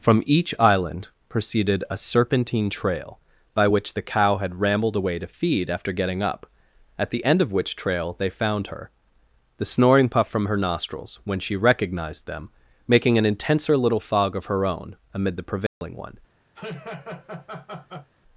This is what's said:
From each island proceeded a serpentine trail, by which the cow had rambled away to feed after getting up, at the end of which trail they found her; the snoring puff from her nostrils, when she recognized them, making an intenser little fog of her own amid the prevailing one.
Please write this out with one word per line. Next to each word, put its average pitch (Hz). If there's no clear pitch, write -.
From 110
each 156
island 95
proceeded 101
a -
serpentine 120
trail, -
by 104
which 101
the 101
cow 101
had 92
rambled 104
away 90
to 95
feed 113
after 87
getting 92
up, -
at 104
the 120
end 170
of 113
which 95
trail 87
they 95
found 104
her; -
the 107
snoring 127
puff 117
from 104
her 104
nostrils, 85
when 98
she 98
recognized 90
them, 80
making 120
an 107
intenser 151
little 117
fog 98
of 92
her 95
own 90
amid 98
the 90
prevailing 95
one. -